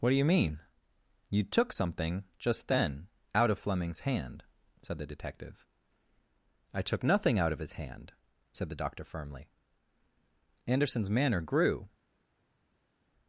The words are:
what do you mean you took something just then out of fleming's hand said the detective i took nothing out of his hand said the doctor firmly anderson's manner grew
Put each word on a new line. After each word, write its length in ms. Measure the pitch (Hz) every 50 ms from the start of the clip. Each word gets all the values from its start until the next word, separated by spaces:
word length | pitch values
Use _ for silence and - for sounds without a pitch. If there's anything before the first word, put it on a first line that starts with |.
what 80 | 117 123
do 60 | 135
you 100 | 135 139
mean 360 | 151 185 - 101 78 78 76 - _ _ _ _ _ _ _ _ _ _ _ _ _
you 140 | 104 104 101
took 280 | - - 226 240 233
something 540 | - - 95 87 - - 82 82 87 98 98 _ _ _
just 280 | - 123 117 - -
then 400 | - - 160 113 76 69 71 85 - _ _ _ _ -
out 160 | 104 120 113
of 80 | 101 -
fleming's 400 | - 104 95 90 87 85 82 -
hand 440 | - 139 135 90 69 62 - - - _ _ _ _ _ _ _
said 160 | - - 87
the 80 | 76 76
detective 640 | 76 76 - - 76 - _ - 69 - _ _ _ _ _ _ _ _ _ _ _ _ _ _ _ _ _ _ _ _ _ _ _ -
i 80 | 98
took 220 | 90 - - 98 -
nothing 340 | 135 185 208 - 165 123
out 160 | 98 85 82 78
of 60 | 71
his 140 | 78 73 -
hand 400 | - 76 - - - - - - _ _ _ _ _ _ _
said 180 | - - 98 78
the 120 | 78 73
doctor 220 | 76 71 - - 78
firmly 480 | - - 82 73 71 69 65 71 _ _ _ _ _ _ _ _ _ _ _ _ _ _ _ _ _ _ _ _ _ _ _ _
anderson's 460 | - 127 135 147 139 - 120 101 95
manner 280 | 104 123 143 139 107 90
grew 480 | 82 - 131 151 175 127 78 - 98 - _ _ _ _ _ _ _ _ _ _ _ _ _ _ _ _ _ _ _ _ _ _ _ _ _ _ _